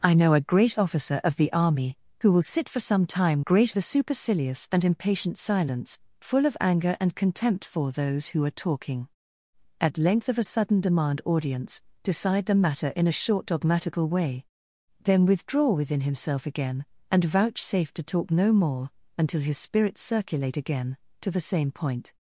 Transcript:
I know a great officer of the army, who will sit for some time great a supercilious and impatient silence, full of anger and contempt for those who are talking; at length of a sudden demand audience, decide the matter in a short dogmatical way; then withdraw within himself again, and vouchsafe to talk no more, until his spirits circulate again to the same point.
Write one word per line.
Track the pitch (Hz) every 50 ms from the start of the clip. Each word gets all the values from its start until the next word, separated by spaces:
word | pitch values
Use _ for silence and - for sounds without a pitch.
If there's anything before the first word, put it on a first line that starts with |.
| -
I | 180 170
know | 165 170 160 151
a | 147
great | 143 - 180 185 226 240 - 226
officer | 196 170 - 151 - - 143 - -
of | 170 147
the | - 156 - -
army, | 170 170 170 151 139 131 131 131 _ _ - - _
who | - 208
will | 180 175
sit | 170 - - 330 302
for | - - 247
some | - - 214 190 180
time | - - 180 185 170 151 143
great | 143 - 180 202 240 226 -
a | 202
supercilious | 180 - - 285 277 - 277 - - - 214 165 135 131 131 - - -
and | - 180 175
impatient | 180 170 _ - 202 202 - - 180 160
silence, | - - - 208 190 165 135 127 123 - - - - - - _ _
full | - - 254 269 277
of | 302 - -
anger | - 185 175 170 165 175 180 -
and | 175 180 -
contempt | - 196 190 175 - 233 247 196 180 -
for | - - 165 143 135
those | 131 147 143 139 139 143 143
who | - - 156 147
are | 147 _
talking; | - - 180 151 - - - 131 123 123 - _ _ _ _ _ _ _ _ _ - - - _ _
at | - 156 -
length | 160 156 175 202 233 - -
of | 226
a | 240 214
sudden | - - 226 208 - 208 196
demand | 170 185 175 170 151 147 143 143 -
audience, | - 170 160 151 139 131 127 131 - - - _ - - _ _
decide | 202 175 - - 190 190 202 190
the | 214 202
matter | 196 190 160 139 - - 139
in | - - 170
a | 170 160
short | - - - 214 190 -
dogmatical | - 175 151 156 160 170 170 - 170 - 170 160 156
way; | 170 185 175 143 127 131 - _ _ _ _ _ _ _ _ _ _ _
then | _ - 190 185 180
withdraw | 185 196 180 - - - 285 302 277
within | 190 147 147 135 147 143
himself | 135 143 143 - - 160 143 135 -
again, | 139 - - 139 131 131 131 143 _ - - - _
and | - 185 170
vouchsafe | 160 160 190 214 233 226 - - - - 185 165 - _
to | - 147
talk | - - 175 - -
no | 160 170 190 220
more, | 220 202 175 151 131 127 131 139 _ - - - _
until | - 160 147 - 156
his | 139 147 143
spirits | - - - - 214 214 202 - -
circulate | - - 226 220 202 - 160 143 139 131 -
again | 147 139 - 147 131 127 127 135 _ - - - _
to | - -
the | 165 185 -
same | - 190 160 147 139
point. | - - 160 143 127 123 - - _ _ _ _